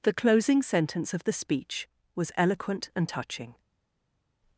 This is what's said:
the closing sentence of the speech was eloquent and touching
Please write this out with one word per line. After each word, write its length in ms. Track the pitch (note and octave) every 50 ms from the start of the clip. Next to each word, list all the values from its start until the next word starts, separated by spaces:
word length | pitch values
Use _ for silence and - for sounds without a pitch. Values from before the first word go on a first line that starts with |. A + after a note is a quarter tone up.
| -
the 100 | G#3+ G#3
closing 500 | - - A#3 A3 A3+ A3 - C#4 C#4 C4
sentence 500 | - - F3 D#3 D3+ - E3+ D#3+ - -
of 120 | E3+ -
the 60 | F3+
speech 560 | F3 - - - D#3 C3 - - - - - _ _ _ _ _ _
was 160 | - E3+ - -
eloquent 540 | - F3 F3+ G3 F3+ - - G3 F#3+ - - _
and 120 | F#3 E3
touching 500 | - - C3 A#2 - - - A#2+ A#2 A#2 _ _ _ _ _ _ _ _ _ _ _ _ _ _ _ _ _ _ _ _